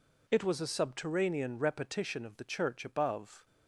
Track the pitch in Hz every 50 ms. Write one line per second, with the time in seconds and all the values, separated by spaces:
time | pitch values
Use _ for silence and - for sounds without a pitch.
0 | _ _ _ _ _ _ 226 220 190 190 170 139 160 151 - - 160 135 127 -
1 | - 160 156 180 190 185 170 147 131 127 123 117 143 151 151 - 135 - - 208
2 | 185 - - 135 117 113 104 - - - - - 175 135 135 - - 127 _ 147
3 | 151 139 107 107 104 - - - - _ _ _ _